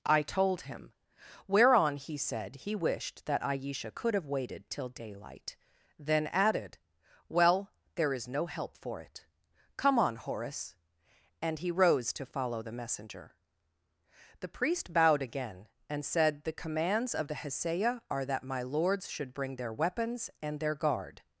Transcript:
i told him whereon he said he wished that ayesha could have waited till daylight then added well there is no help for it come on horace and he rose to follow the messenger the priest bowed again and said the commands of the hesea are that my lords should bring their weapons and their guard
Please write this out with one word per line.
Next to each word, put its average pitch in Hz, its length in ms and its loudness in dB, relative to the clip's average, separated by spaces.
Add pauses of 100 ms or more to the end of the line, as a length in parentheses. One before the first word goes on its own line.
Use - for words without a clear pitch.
i 156 180 6
told 190 380 0
him 117 320 -12 (540)
whereon 196 500 6
he 147 200 -8
said 117 400 -4
he 208 180 -4
wished - 520 -2
that 147 160 0
ayesha 135 480 -4
could 226 240 -2
have 175 100 0
waited 131 440 -4
till 131 200 -6
daylight 104 680 -12 (420)
then 156 280 2
added 185 520 0 (500)
well 175 420 4 (220)
there 147 200 2
is 123 140 -4
no 143 200 -2
help 151 300 -8
for 113 220 -6
it - 280 -16 (500)
come 269 220 4
on 131 160 4
horace 117 600 -6 (640)
and 160 200 -2
he 175 100 -2
rose 165 440 4
to 139 120 -6
follow 120 380 -2
the 117 160 -6
messenger 107 580 -8 (1040)
the - 80 -6
priest 294 440 -2
bowed 160 300 6
again 117 480 -6 (180)
and 147 160 -2
said 156 420 2
the - 180 -6
commands 180 500 0
of 151 140 -2
the 139 100 -4
hesea 185 720 -2
are 139 160 -2
that 135 180 -2
my 131 200 -4
lords 170 440 0
should 127 280 -8
bring 135 220 -4
their 120 140 -4
weapons 226 600 -2 (100)
and 151 180 -4
their 156 140 0
guard 113 480 -2 (180)